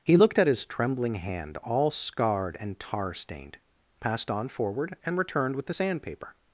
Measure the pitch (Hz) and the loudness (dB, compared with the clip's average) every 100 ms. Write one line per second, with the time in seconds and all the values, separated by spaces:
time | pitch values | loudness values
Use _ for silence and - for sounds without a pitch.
0 | - 170 220 - 165 120 - - 120 131 | 8 8 8 6 4 4 0 0 0 0
1 | 120 104 87 90 76 76 - 123 151 - | -2 -2 -4 -6 -8 -10 -2 2 2 0
2 | - - 113 101 92 - 104 95 - 107 | -4 0 2 2 -2 -6 -8 -8 -6 -4
3 | 95 87 - 78 69 - _ _ _ _ | -4 -6 -10 -12 -14 -20 _ _ _ _
4 | 113 110 - 104 127 - 104 107 165 185 | -4 -2 -2 -4 -4 -4 -4 -2 -6 -6
5 | - 180 180 147 131 135 139 165 190 170 | -4 -2 -2 0 0 -2 -4 -2 -2 -2
6 | - - - _ _ | -6 -12 -14 _ _